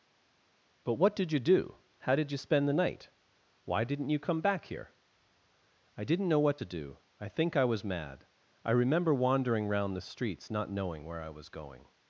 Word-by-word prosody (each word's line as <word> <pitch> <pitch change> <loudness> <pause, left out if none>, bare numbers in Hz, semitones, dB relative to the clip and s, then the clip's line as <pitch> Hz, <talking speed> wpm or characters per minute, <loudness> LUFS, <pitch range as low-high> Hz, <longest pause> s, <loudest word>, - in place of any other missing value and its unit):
"But 120 - 0
what 200 - +4
did 185 -5 -1
you 145 - +3
do? 185 +9 +3 0.2
How 130 - +2
did 145 +1 +1
you 140 - -3
spend 145 0 +2
the 140 - +2
night? 180 +3 0 0.5
Why 115 - 0
didn't 140 +3 -3
you 150 -1 +2
come 160 +2 -1
back 200 -2 +1
here? - - -10 1.0
"I 105 - -6
didn't 175 - +1
know 155 -3 +4
what 145 -1 +3
to 130 - -6
do. 75 -6 -9 0.2
I - - -8
think 160 0 -1
I 135 -3 +5
was 115 -4 -1
mad. 80 -9 -6 0.4
I 115 - 0
remember 150 +8 +4
wandering 125 -4 +2
round 100 -2 -1
the 95 - -5
streets - - -6
not 105 -1 -3
knowing 90 -6 -5
where 85 0 -8
I 80 - -9
was 75 +2 -15
going. 70 -5 -14
125 Hz, 200 wpm, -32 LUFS, 95-150 Hz, 1.0 s, I